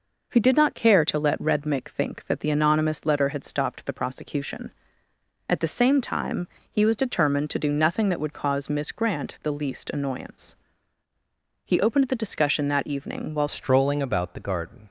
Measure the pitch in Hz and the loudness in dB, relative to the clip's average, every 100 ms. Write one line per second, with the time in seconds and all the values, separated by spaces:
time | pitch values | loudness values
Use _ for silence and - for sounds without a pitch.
0 | _ _ _ 240 233 254 302 - 226 196 | _ _ _ 2 4 4 2 4 4 6
1 | 143 151 151 127 143 147 147 139 - - | 4 2 0 0 0 0 0 -2 -4 -4
2 | 135 - - 147 151 151 151 151 156 151 | -4 -4 -4 -2 0 2 4 4 2 0
3 | 156 147 139 135 - - 131 - - - | 0 2 2 -2 -4 -2 -2 -4 -8 -4
4 | 127 - - 139 143 - - _ _ _ | -6 -6 -6 -6 -6 -10 -12 _ _ _
5 | _ _ _ _ - - 165 - 247 285 | _ _ _ _ -4 -2 -2 2 2 2
6 | - 76 - - 180 _ _ - 214 226 | 0 -6 -4 -4 -6 _ _ 0 2 2
7 | 262 - 151 143 151 - 147 147 156 - | -2 2 2 2 -2 -2 0 2 2 2
8 | 208 180 151 - 143 143 - 147 147 - | 0 0 -4 -2 -2 -2 -2 -4 -4 -2
9 | 226 151 131 - 151 147 143 - - 143 | -2 -2 -4 -6 -6 -4 -6 -6 -6 -4
10 | 139 127 - - - - _ _ _ _ | -4 -6 -10 -14 -16 -16 _ _ _ _
11 | _ _ _ _ _ _ _ 185 220 277 | _ _ _ _ _ _ _ 2 2 2
12 | 262 240 214 - 147 - 143 143 - 139 | 0 -2 -4 0 0 0 0 -2 -2 -6
13 | - - - 151 147 - - 131 139 147 | -6 -8 -6 -2 -2 -4 2 2 4 0
14 | 135 98 90 117 101 90 82 - 104 | 0 -2 -2 -6 -4 -4 -4 -12 -20